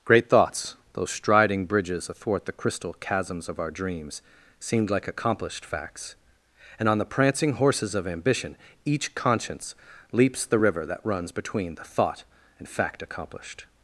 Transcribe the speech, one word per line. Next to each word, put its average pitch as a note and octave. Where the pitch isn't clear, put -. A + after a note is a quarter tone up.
Great A#2
thoughts, -
those -
striding G#2
bridges F2+
Athwart F#2
the -
crystal -
chasms F2+
of E2+
our D#2+
dreams, E2+
Seemed G#2+
like G2
accomplished -
facts -
And A2+
on G#2+
the G#2
prancing C#3
horses A2+
of F#2
ambition E2+
Each D3
conscience -
leaps B2+
the A#2
river F#2+
That E2+
runs F2+
between F#2
the -
thought -
and -
fact -
accomplished. -